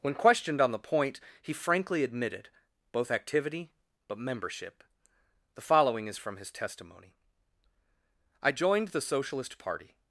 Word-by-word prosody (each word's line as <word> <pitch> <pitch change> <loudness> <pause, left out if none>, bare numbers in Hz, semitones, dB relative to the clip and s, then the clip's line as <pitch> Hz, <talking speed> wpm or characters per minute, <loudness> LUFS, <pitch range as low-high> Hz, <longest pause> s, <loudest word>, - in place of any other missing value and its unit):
When 140 0 -2
questioned 180 -8 +5
on 130 -3 +6
the 110 - -4
point 140 +3 0 0.2
he 155 - -6
frankly 175 -1 +1
admitted 120 -3 -4 0.4
both 120 0 -1
activity 155 +2 -1 0.4
but - - -7
membership. 125 0 -7 0.7
The - - -15
following 125 -9 +5
is 105 - -7
from 105 -2 -9
his 100 0 -11
testimony: 90 +1 -10 1.3
"I 140 - +5
joined 195 +9 +2
the - - -2
Socialist 135 -1 -3
Party. - - -8
135 Hz, 135 wpm, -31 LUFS, 115-160 Hz, 1.3 s, on